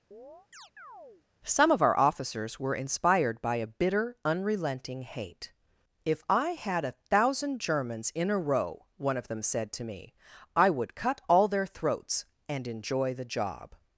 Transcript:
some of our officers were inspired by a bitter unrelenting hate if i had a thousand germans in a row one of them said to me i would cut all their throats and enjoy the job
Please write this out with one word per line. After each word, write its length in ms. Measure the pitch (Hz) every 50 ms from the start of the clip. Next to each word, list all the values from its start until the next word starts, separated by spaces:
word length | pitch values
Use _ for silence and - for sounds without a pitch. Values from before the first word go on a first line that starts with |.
| _ _ 202 226 247 277 311 349 784 807 855 1077 - - _ 855 679 1077 960 784 622 508 415 339 _ _ _ _ -
some 260 | - - - 285 330
of 100 | 302 196
our 160 | 156 120 -
officers 600 | - 135 147 - - 131 - - 113 107 117 -
were 160 | - 135 131 127
inspired 680 | - 135 135 - - - 175 190 190 147 117 113 -
by 160 | - 117 120
a 100 | 117 113
bitter 480 | 110 - _ 180 185 190 208 226 240 247 _ _
unrelenting 800 | 156 160 180 190 208 214 196 165 143 131 127 - - 127 131
hate 500 | 127 120 - 131 104 87 85 _ - - _ _ _ _ _ _ _ _ _ _ _
if 180 | 160 156 - - -
i 220 | 185 226 285 339
had 340 | 349 - - 214 180 170 156
a 100 | 127 - _ _ _
thousand 500 | 202 202 226 262 277 - 285 285 277 226
germans 520 | - - 160 147 131 120 117 110 113 - -
in 140 | 160 170 196
a 80 | 208
row 480 | 196 165 143 139 123 95 87 80 - _ _ _
one 220 | _ 139 139 131
of 100 | 127 -
them 140 | - 117 110
said 320 | 107 - - 120 110 107 -
to 100 | - 120
me 300 | 113 101 87 - - _ _ _ - - - - _ _
i 140 | 160 185 196
would 260 | 160 127 113 - _
cut 240 | - - 247 277 - _
all 220 | - 170 180 208 202
their 160 | 202 196 196
throats 580 | 185 _ - 160 147 117 - - - - - - _ _ _ _
and 180 | - 147 135 123
enjoy 480 | 123 113 110 104 - 135 131 135 131 127
the 120 | 127 127
job 500 | 120 - 123 107 95 78 60 - - - _ _ _ _